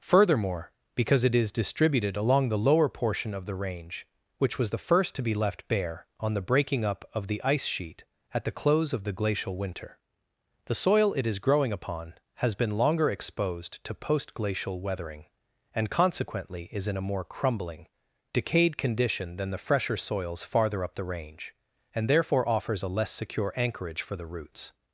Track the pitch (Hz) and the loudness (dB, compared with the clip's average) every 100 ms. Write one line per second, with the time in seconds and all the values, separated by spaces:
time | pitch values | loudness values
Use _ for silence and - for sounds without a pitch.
0 | - 185 202 131 98 87 - _ _ - | 6 6 6 4 2 -2 -6 _ _ -2
1 | 117 135 123 120 113 - - - 160 135 | 2 4 4 4 2 0 -2 2 2 4
2 | 101 98 107 139 131 107 113 160 151 - | 0 0 2 4 2 2 4 4 4 2
3 | 113 101 110 98 95 95 98 87 82 - | -2 0 -4 -6 -6 -4 -4 -6 -10 -14
4 | - _ _ _ 127 - 113 - - 175 | -14 _ _ _ 0 2 0 -2 2 2
5 | 185 - 117 104 107 - _ 107 87 82 | 2 -2 -2 0 0 -2 _ -2 -2 -6
6 | - _ 110 104 90 131 147 131 107 98 | -14 _ -2 -2 2 0 2 0 0 -2
7 | - 110 101 107 131 147 - - 82 - | -6 -6 -4 -2 0 0 -2 -4 -8 -12
8 | - _ _ 117 - - 147 156 156 117 | -20 _ _ -4 -4 -2 2 2 2 -2
9 | 98 95 107 107 - 92 95 90 - - | -4 -2 0 0 -4 -4 -6 -6 -12 -18
10 | _ _ _ _ _ _ - 120 185 214 | _ _ _ _ _ _ -4 0 4 4
11 | 208 139 113 98 - 147 131 101 - 85 | 4 2 -2 0 2 4 2 -2 -6 -8
12 | 82 - _ - 123 101 113 104 131 165 | -10 -16 _ -2 0 2 0 2 2 2
13 | 147 101 - - 98 87 - - - - | 0 0 -4 -2 -4 -4 -8 -10 -10 -8
14 | - 151 - - 104 95 - 90 98 92 | -2 -2 -2 -4 -4 -2 -4 -4 -4 -4
15 | 82 76 - _ _ _ _ 110 110 - | -6 -10 -18 _ _ _ _ -2 0 2
16 | 180 - - 101 - 90 85 107 95 98 | 2 2 -4 -4 -6 -10 -6 -4 -2 -2
17 | 98 98 90 - 131 113 87 80 80 _ | -2 -4 -6 -2 -2 0 -4 -8 -16 _
18 | _ _ _ - - 170 170 151 127 110 | _ _ _ -4 2 2 2 2 -2 0
19 | 123 - 87 87 98 95 - 139 - 110 | 0 -2 -6 -4 -4 -4 0 0 0 -4
20 | - 104 87 85 - 117 110 98 90 - | -2 -2 -2 -6 0 2 2 0 -4 -6
21 | 90 87 76 78 - _ _ _ _ 113 | -6 -6 -8 -14 -16 _ _ _ _ -4
22 | 110 151 156 135 120 110 - 101 95 98 | 4 2 4 2 2 0 0 -2 0 0
23 | 107 - 110 - 98 - 123 - 87 80 | 0 -2 -2 -2 -2 -2 -4 -4 -8 -6
24 | - 92 82 85 71 - - _ _ | -6 -8 -6 -10 -10 -10 -10 _ _